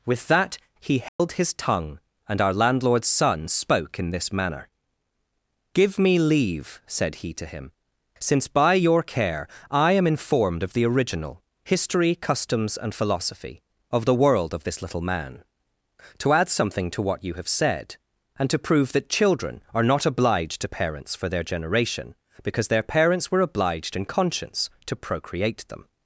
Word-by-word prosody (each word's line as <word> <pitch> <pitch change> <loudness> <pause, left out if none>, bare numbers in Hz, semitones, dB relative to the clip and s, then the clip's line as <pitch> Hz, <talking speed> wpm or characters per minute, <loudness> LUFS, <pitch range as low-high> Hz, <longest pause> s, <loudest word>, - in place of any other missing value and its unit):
With 125 0 -2
that 165 +5 +3 0.2
he 140 - 0
held 170 +7 -3
his 180 -1 +1
tongue, 75 -4 -3 0.3
and - - -1
our 95 -1 +3
Landlord's 120 +2 +3
Son 80 0 +3
spoke 85 - +1
in 85 - -4
this 90 +2 -3
manner: 95 -7 -4 1.1
"Give 195 +2 +3
me 190 -2 +5
leave," 140 - 0
said - - -2
he - - -10
to - - -9
him, 65 -1 -14 0.5
"since 140 -3 +3
by 145 +5 +5
your 170 -3 +4
care 95 - -3 0.2
I 145 +5 +4
am 190 -2 +4
informed 95 - 0
of 95 - -5
the 120 -1 +2
Original, 115 - -2 0.2
History, 175 -2 +2
Customs, 120 -9 -1
and 110 -3 -7
Philosophy, 100 -5 -3 0.3
of 120 -2 0
the 125 -1 +3
World 135 - +3
of - - -9
this - - -4
little 85 - -7
Man; 80 -8 -5 0.7
to - - +2
add - - +4
something 90 -3 0
to 110 - -4
what 95 -2 -3
you 90 -2 -7
have 90 -1 -6
said; - - 0 0.4
and 135 0 0
to 155 - -1
prove 145 -6 +3
that 140 - 0
Children 200 -5 +1
are 115 0 +1
not 140 +5 +3
obliged 125 - +1
to - - -6
Parents 75 -4 -4
for - - -5
their 85 -2 -3
Generation, 90 +8 -2 0.3
because - - -2
their 110 -1 +2
Parents 165 +8 +2
were 185 0 +2
obliged 90 - -2
in 95 +2 -4
Conscience 180 - -1 0.2
to - - -4
procreate 105 +6 -5
them. - - -16
120 Hz, 170 wpm, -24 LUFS, -, 1.1 s, me